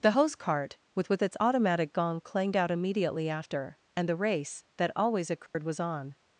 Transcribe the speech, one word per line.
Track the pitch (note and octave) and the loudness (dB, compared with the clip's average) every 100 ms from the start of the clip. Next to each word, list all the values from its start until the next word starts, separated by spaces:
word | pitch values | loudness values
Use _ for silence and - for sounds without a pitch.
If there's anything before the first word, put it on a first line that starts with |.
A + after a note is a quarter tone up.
The | G#3+ | 4
hose | A#3 D4+ - | 4 2 0
cart, | - D3 C#3 - _ | -2 -2 -2 -12 _
with | - F3+ | -4 0
with | G3 | 0
its | G3 - | 0 2
automatic | A3+ C4 G#3 E3+ D#3 | 2 4 2 2 0
gong, | - E3+ E3 | 0 -2 -2
clanged | - G3 G3 | -4 -2 0
out | G3 F3 | 2 2
immediately | F3 F#3 G3+ E3+ D#3+ D#3+ | 0 0 0 0 0 -4
after, | D#3 - C#3+ C3 - _ - | -4 -4 -6 -6 -14 _ -2
and | F3 | 0
the | E3+ | 0
race | G#3 F3 C#3+ - _ - | 0 0 -4 -12 _ -2
that | F3 | -2
always | - A3 G#3+ E3 | 0 0 0 -2
occurred | E3 - D#3+ | -6 -4 -6
was | D#3 D#3 | -4 -4
on. | E3+ D#3 C#3 C#3+ _ | -4 -4 -8 -14 _